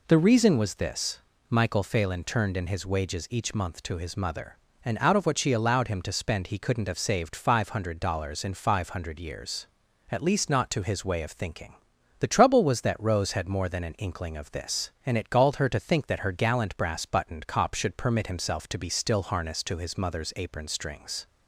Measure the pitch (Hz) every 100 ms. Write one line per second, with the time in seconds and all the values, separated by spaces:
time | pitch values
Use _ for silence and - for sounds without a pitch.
0 | - 160 180 247 220 131 104 - 78 -
1 | - - _ _ _ 117 117 104 95 120
2 | 98 90 - 123 101 92 85 95 92 95
3 | 92 87 - 120 - 110 92 - - 87
4 | 87 - 92 76 - - _ _ 123 107
5 | 139 202 175 143 151 117 117 127 104 95
6 | 98 - - 104 90 104 - 120 95 90
7 | - 95 82 - - 117 101 107 85 82
8 | 92 80 73 76 98 92 - 98 87 92
9 | 85 78 82 55 - - - _ _ _
10 | - 117 165 202 - 139 - - 95 98
11 | 95 85 76 - 90 - - - _ _
12 | _ _ - - 254 254 160 120 113 87
13 | 107 107 98 107 87 98 92 87 85 -
14 | 95 - 85 78 73 69 - - - _
15 | - 117 - 123 139 - - 107 - 165
16 | - 92 98 90 113 123 101 - 85 78
17 | - 95 - 78 - 110 85 - 107 -
18 | 123 113 - 90 - 80 - 90 87 -
19 | - 107 95 92 80 78 - 87 85 -
20 | 92 85 78 - 90 76 76 - 78 73
21 | - - - _